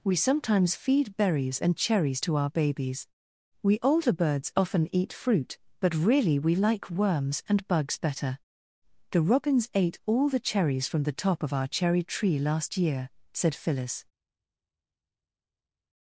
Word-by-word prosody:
"We 190 -3 +1
sometimes 210 - +2
feed 270 -6 0
berries 145 -11 0
and 175 -1 +1
cherries 155 - +1
to 155 -4 0
our 145 0 0
babies. 140 -4 -2 0.6
We 205 +2 +3
older 275 - +3
birds 150 -4 -1
often 180 -4 +1
eat 180 +1 0
fruit, 205 - -1 0.2
but 180 -3 +2
really 170 - +3
we 165 +3 +2
like 210 +1 0
worms 170 -7 -1
and 205 -1 +1
bugs 155 -6 0
better." 140 -3 -4 0.7
"The 175 - +2
robins 250 - +2
ate 180 -4 0
all 255 +7 +2
the 260 -2 0
cherries 145 - 0
from 150 -3 -1
the 150 - -1
top 175 +2 -1
of 145 - -3
our 135 -1 -1
cherry 175 +3 +1
tree 180 -4 -1
last 155 +6 -2
year," 135 -7 -1 0.2
said 165 -4 +1
Phyllis. 130 -6 -4
175 Hz, 150 wpm, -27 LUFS, 145-205 Hz, 0.7 s, We